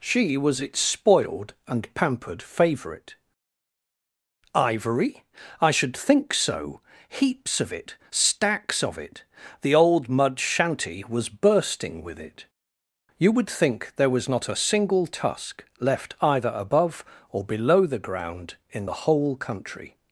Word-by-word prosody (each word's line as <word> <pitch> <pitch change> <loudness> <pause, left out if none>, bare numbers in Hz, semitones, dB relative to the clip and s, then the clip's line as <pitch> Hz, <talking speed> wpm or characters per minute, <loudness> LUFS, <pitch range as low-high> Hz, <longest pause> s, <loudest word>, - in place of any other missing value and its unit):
She 235 - +1
was 140 -1 0
its 140 - -4
spoiled - - +3
and 115 -4 -5
pampered 130 -7 -3
favorite. 160 +1 -2 1.4
Ivory? 115 - 0 0.4
I 160 - +6
should 140 -4 +1
think 280 - +2
so. - - -1 0.3
Heaps 265 -1 -1
of - - -4
it, 455 -2 -11
stacks - - +2
of - - -4
it. - - -14 0.4
The 140 +2 +3
old 165 -4 +5
mud 135 0 +1
shanty 140 - -1
was 120 -1 -4
bursting 115 - +1
with 85 -3 -13
it. - - -16 0.7
You 190 +5 +5
would 245 +1 0
think 135 -10 -1
there 135 -1 +3
was 125 -1 -1
not 125 -3 -2
a - - -4
single 200 -4 +2
tusk 155 - -6 0.2
left - - -2
either 130 -5 +2
above 160 - 0 0.2
or 100 +1 -6
below 115 - +3
the 180 - -3
ground 85 -1 -9 0.2
in 105 -2 -8
the 95 - -8
whole 145 -3 +2
country. 95 -6 -10
140 Hz, 135 wpm, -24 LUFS, 115-175 Hz, 1.4 s, I